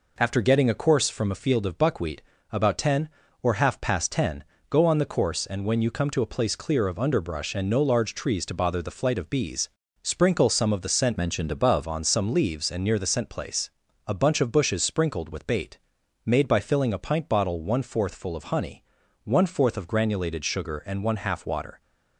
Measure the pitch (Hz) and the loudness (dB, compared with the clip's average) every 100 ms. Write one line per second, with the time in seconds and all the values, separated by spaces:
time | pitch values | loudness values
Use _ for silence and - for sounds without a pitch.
0 | _ - 120 135 107 139 127 107 - 147 | _ -2 0 2 4 4 4 2 4 4
1 | - - 104 95 135 123 101 85 160 - | 2 -2 -4 -2 0 0 0 2 0 0
2 | 80 71 _ _ _ 104 104 95 151 139 | -6 -6 _ _ _ 0 2 2 0 0
3 | 156 _ _ _ 123 101 135 - - 92 | -2 _ _ _ 0 2 2 0 -2 -2
4 | - - 117 71 - _ _ 143 170 151 | -2 -2 -2 -4 -14 _ _ 2 4 2
5 | 143 - - 82 - 98 101 117 113 - | 0 0 0 -2 -6 -4 0 0 0 0
6 | 143 135 113 - 113 - - 143 98 87 | -2 0 -2 -2 -2 -2 -2 0 0 0
7 | 135 123 85 78 76 101 95 120 147 120 | 0 0 -2 -6 -6 -2 0 2 2 2
8 | 110 - 147 95 - 92 90 87 78 - | 0 -4 -2 -2 -2 -2 0 0 -6 -4
9 | 127 113 82 139 85 62 - _ _ _ | -2 -2 -2 -4 -4 -6 -8 _ _ _
10 | - - 180 175 123 - 110 101 87 - | -8 2 2 4 2 4 0 0 -2 0
11 | 127 104 87 - 80 71 127 85 76 80 | 0 0 -2 -2 -4 0 2 2 0 -4
12 | 78 113 101 160 110 78 - 87 98 110 | 0 0 0 0 0 -2 -6 -2 0 0
13 | 95 127 - - 71 - - _ _ _ | 0 -4 -4 -10 -8 -8 -8 _ _ _
14 | - 98 143 156 123 147 139 90 - - | -8 0 2 2 2 2 2 -2 -2 0
15 | 160 95 80 78 - 113 - - _ _ | -2 -2 -8 -10 -4 -4 -4 -14 _ _
16 | _ _ - 123 139 110 - 143 131 95 | _ _ 2 2 4 2 2 0 2 -2
17 | - 160 - 107 92 87 80 127 127 120 | -2 -4 0 0 2 -2 -2 -2 0 -2
18 | 95 - 92 80 - 165 95 - _ _ | -2 -4 -8 -8 -4 -4 -4 -10 _ _
19 | _ _ - 131 185 - 127 104 87 110 | _ _ 0 2 2 2 0 0 -2 0
20 | 110 101 87 80 - 101 80 76 - 98 | 0 0 -2 -4 -4 -4 -4 -8 -6 -4
21 | 107 107 104 90 - 76 - - _ _ | -2 -2 -4 -4 -4 -6 -6 -16 _ _
22 | _ | _